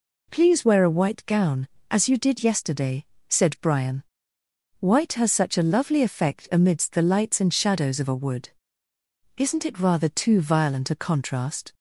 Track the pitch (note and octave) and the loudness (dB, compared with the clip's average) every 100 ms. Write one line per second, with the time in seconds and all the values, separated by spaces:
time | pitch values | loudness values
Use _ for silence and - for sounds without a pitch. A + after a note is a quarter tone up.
0 | _ _ _ - F4 E4 A#3 G3+ F3+ D#3+ | _ _ _ 2 4 4 4 4 4 2
1 | F#3+ - - G#3+ F3 C3 C3+ - _ G#3 | -2 -4 -4 0 0 -2 -6 -14 _ -2
2 | - B3+ C4+ B3 A3+ G#3+ - C#3 C3+ C3 | 0 0 0 0 0 -2 -4 -4 -4 -4
3 | - - _ - F3 - E3 C#3+ C3 C3+ | -10 -20 _ 0 0 0 -2 0 -2 -6
4 | _ _ _ _ _ _ _ _ F#3 B3 | _ _ _ _ _ _ _ _ 2 2
5 | E4 A#3 A3+ - F#3 - E3 G3+ C#4 D4+ | 0 -2 -2 0 0 0 0 0 0 0
6 | A#3 - D#3 - - F3 F3+ E3 - - | 0 0 -4 -4 -2 2 2 2 -2 0
7 | E3+ F#3+ A3 - F#3+ - G#3 F#3+ C#3 C3 | 0 0 -2 -2 -2 0 -2 -2 -2 -2
8 | C3+ C3 C#3 B2 - _ _ _ _ _ | -4 -4 -4 -6 -10 _ _ _ _ _
9 | _ _ _ - C#4 D#4+ D#4 F3+ F#3 E3+ | _ _ _ -6 -4 -2 -6 -2 0 2
10 | D#3+ - - G#3 D3+ D#3+ D3+ C3+ C3 D3+ | -2 -2 2 2 2 0 0 -2 -4 -6
11 | - D3+ - C3 C3 - - _ | -2 -2 -2 -6 -6 -8 -14 _